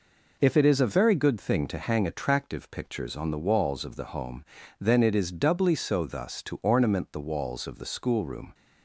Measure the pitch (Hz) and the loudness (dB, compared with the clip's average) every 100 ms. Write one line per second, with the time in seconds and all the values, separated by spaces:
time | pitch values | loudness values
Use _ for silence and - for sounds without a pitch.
0 | _ _ _ _ 135 151 143 131 120 175 | _ _ _ _ 4 6 6 4 2 4
1 | 226 175 147 113 - 95 71 78 - 113 | 4 4 2 0 0 0 0 -4 -2 0
2 | 90 - - 139 _ 76 - - - - | 0 -2 -2 -2 _ -10 -8 -10 -10 -8
3 | 62 73 80 76 85 110 78 69 71 60 | -8 -4 -4 -2 0 2 0 -4 -8 -10
4 | 67 76 64 62 - - - _ 101 123 | -8 -6 -6 -10 -14 -20 -20 _ 2 4
5 | 113 104 87 87 143 175 180 160 - 95 | 4 2 -2 0 0 2 0 0 0 -2
6 | 78 65 62 - - 71 101 123 120 95 | -2 -6 -10 -12 -10 -4 2 4 4 2
7 | 78 78 73 76 67 62 - 62 - - | -2 -8 -4 -4 -4 -6 -8 -10 -10 -6
8 | 123 117 78 58 - - _ _ | -2 -2 -2 -8 -12 -18 _ _